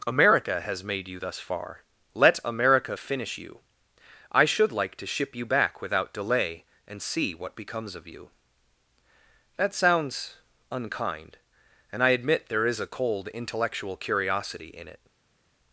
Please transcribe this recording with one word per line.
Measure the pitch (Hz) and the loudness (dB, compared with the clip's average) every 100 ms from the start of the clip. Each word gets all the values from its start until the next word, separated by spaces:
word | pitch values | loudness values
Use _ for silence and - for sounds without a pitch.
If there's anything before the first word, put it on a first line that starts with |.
| - | 0
America | 127 190 156 - 90 | 4 6 6 2 -4
has | 104 92 | -2 -6
made | 98 98 92 | -2 -4 -4
you | 90 | -6
thus | 92 - | -6 -8
far; | - 87 - - _ _ _ | -6 -6 -6 -12 _ _ _
let | 107 143 170 - | 6 6 6 -4
America | 117 127 131 - | 2 4 4 2
finish | 104 - 135 113 - | -8 -4 -4 -4 -8
you! | 87 - _ _ _ _ - - - | -12 -16 _ _ _ _ -20 -20 2
I | 127 | 4
should | 151 - 214 | 4 4 2
like | 107 95 | 2 -2
to | - 98 | -2 -8
ship | - 139 | -4 -4
you | 120 | -4
back | 117 135 101 - | 0 2 2 -2
without | 95 98 92 | 0 0 0
delay | 107 104 123 90 82 _ _ - | -6 0 0 0 -6 _ _ -16
and | 104 | -8
see | - 165 123 | -4 -2 -2
what | 82 90 - | -4 -10 -10
becomes | 107 117 110 87 | -8 -8 -8 -10
of | 82 | -14
you. | 78 - _ _ _ _ _ _ _ _ _ _ _ _ - | -16 -18 _ _ _ _ _ _ _ _ _ _ _ _ -4
That | 196 | -4
sounds | - 180 170 143 - - - _ _ _ | 2 4 4 0 -6 -10 -14 _ _ _
unkind, | 127 110 - 110 78 80 - _ _ _ _ _ | -8 -6 -4 -4 -6 -12 -20 _ _ _ _ _
and | 107 | 0
I | 127 | 2
admit | 127 127 160 - | 4 2 0 0
there | 110 117 | 2 2
is | 110 | 0
a | |
cold | 98 - 123 101 95 | -4 -2 0 0 -4
intellectual | 113 117 113 113 - 101 92 | -8 -6 -2 -2 -2 -6 -6
curiosity | - 104 95 98 - - 80 | 0 0 2 -2 -2 -12 -14
in | 85 82 | -16 -18
it." | - _ _ _ _ _ _ _ | -18 _ _ _ _ _ _ _